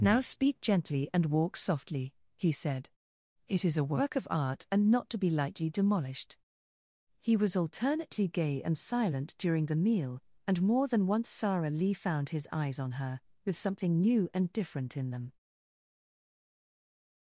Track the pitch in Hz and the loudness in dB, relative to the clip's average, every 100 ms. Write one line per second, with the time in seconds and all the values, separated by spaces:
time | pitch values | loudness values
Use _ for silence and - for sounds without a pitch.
0 | 196 233 262 - 269 - - 190 - 143 | 6 4 0 0 0 0 2 2 2 -4
1 | 139 180 156 156 165 - - 147 - 143 | 0 0 2 2 0 -2 -2 -2 -2 -6
2 | 131 _ _ _ 175 147 151 135 147 _ | -6 _ _ _ 0 0 -2 -4 -8 _
3 | _ _ _ _ _ 190 180 151 139 151 | _ _ _ _ _ 0 2 0 0 0
4 | 277 277 180 170 131 135 - 196 208 240 | 0 -2 -2 -2 -2 -4 -2 2 4 2
5 | - 202 180 156 143 - 160 175 196 202 | 0 -2 0 2 -2 -2 -4 0 0 0
6 | 131 135 - - _ _ _ _ _ _ | -2 -8 -12 -18 _ _ _ _ _ _
7 | _ _ - 220 208 185 165 - 254 311 | _ _ 0 2 2 2 0 -2 -2 -2
8 | 330 - 190 180 156 139 - 160 - 240 | -4 -2 -2 0 0 0 0 -2 0 0
9 | 214 135 143 - 175 160 151 156 202 226 | 0 -2 -6 -4 0 0 0 2 2 2
10 | 131 127 - - - 180 190 247 269 214 | -2 -6 -14 -10 -2 2 4 2 2 2
11 | 185 214 233 - 208 185 156 151 190 196 | 2 0 0 -2 0 0 0 0 0 0
12 | 190 151 143 156 147 156 147 135 131 127 | -2 -2 -2 -4 -4 -4 -2 -2 -4 -4
13 | 131 131 - _ - 175 202 196 175 165 | -6 -6 -12 _ -6 -2 -2 -2 0 2
14 | 202 247 175 185 180 - 180 143 127 143 | 4 2 2 0 0 -2 -4 -6 -6 -4
15 | 131 123 123 _ _ _ _ _ _ _ | -6 -6 -10 _ _ _ _ _ _ _
16 | _ _ _ _ _ _ _ _ _ _ | _ _ _ _ _ _ _ _ _ _
17 | _ _ _ | _ _ _